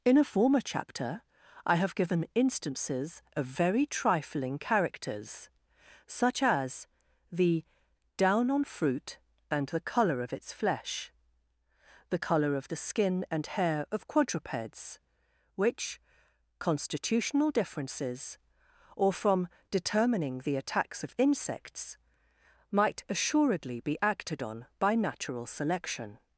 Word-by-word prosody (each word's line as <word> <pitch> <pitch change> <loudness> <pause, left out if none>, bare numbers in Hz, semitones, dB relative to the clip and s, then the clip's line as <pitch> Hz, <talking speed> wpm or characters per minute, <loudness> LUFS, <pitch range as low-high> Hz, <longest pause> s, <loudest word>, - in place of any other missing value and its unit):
In 250 +2 +8
a 295 - +9
former 260 +3 +4
chapter - - -5 0.4
I - - +5
have 190 +3 +1
given 175 -5 +1
instances 155 - 0
of 150 -2 -1
very 175 - +2
trifling 145 - 0
characters, - - -2 0.6
such 250 +2 +1
as 140 - +2 0.4
the 170 -2 +3 0.5
down 200 +6 +5
on 280 +1 +3
fruit 145 - -3 0.3
and 145 -2 0
the 165 - -1
colour 175 - +2
of 125 - -6
its - - -7
flesh, - - -2 1.0
the 180 - +1
colour 150 -4 +2
of 135 -1 -5
the 165 - -4
skin 185 +1 0
and 155 -2 -2
hair 160 -6 0
of 215 - -4
quadrupeds, 165 - -2 0.5
which, - - 0 0.6
constitutional 230 - +1
differences, 145 - -3 0.6
or 195 -1 +4
from 185 -1 +2 0.2
determining 195 - +1
the 140 +2 -1
attacks 135 - -2
of - - -8
insects, 275 +3 0 0.7
might 210 - +3
assuredly 185 - +2
be 150 +4 -2
acted 185 -9 0
on 115 +1 -8
by 200 +3 +4
natural 140 - -2
selection. 130 - -4
175 Hz, 115 wpm, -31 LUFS, 145-220 Hz, 1.0 s, a